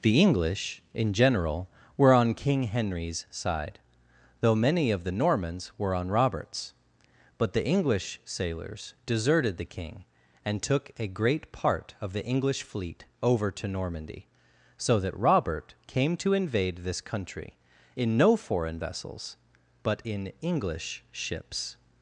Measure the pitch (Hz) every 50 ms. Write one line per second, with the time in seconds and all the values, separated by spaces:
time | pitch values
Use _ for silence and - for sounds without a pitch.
0 | - 110 107 143 202 202 135 92 82 82 95 - - - - - _ _ - -
1 | 113 107 98 101 123 135 127 98 85 80 76 85 92 - _ - - - _ -
2 | 139 131 131 123 117 117 110 - - 143 139 135 131 104 98 123 110 101 92 85
3 | 82 82 82 - - _ - - - 95 82 78 76 - - - _ _ _ _
4 | _ _ _ _ _ _ _ _ - 117 110 110 113 131 170 180 156 117 104 92
5 | 85 90 90 101 139 175 160 107 87 82 85 90 - - _ - 104 95 92 90
6 | 90 90 98 113 131 123 85 78 - _ - - - - _ _ _ _ _ _
7 | _ _ _ _ _ _ _ _ 117 101 - 113 - 123 165 202 170 143 110 92
8 | - - - - _ - - - 92 85 82 82 87 90 101 104 - - _ _
9 | _ - 117 113 107 131 160 165 131 110 87 87 107 - - - 85 80 - 98
10 | - _ _ _ _ _ _ _ _ 107 107 101 - - 135 143 - - - -
11 | 113 98 95 95 107 120 147 156 - _ - - - 143 101 82 - - - _
12 | 107 95 92 104 - 117 127 135 127 135 135 - - - - 107 92 85 85 _
13 | - _ _ _ - 123 123 107 104 101 - - - 101 95 95 95 90 82 80
14 | 78 76 - - - _ _ _ _ _ _ _ _ _ _ _ - - 120 101
15 | 92 92 - - 107 143 185 185 - 90 78 73 - - - _ _ - - 131
16 | 131 156 175 170 - 196 196 196 190 156 120 104 92 92 87 87 87 90 87 -
17 | _ - - 104 92 - - - - - _ _ _ _ _ _ _ _ _ 127
18 | 123 113 110 113 156 214 233 214 - - 107 87 82 82 82 82 80 80 82 -
19 | - 92 - - - - - _ _ _ _ _ _ _ _ _ _ 120 107 -
20 | - 113 104 101 98 95 - _ - 170 180 147 101 87 78 80 - - - -
21 | _ _ - - - - 87 - - _ - - - - - _ _ _ _ _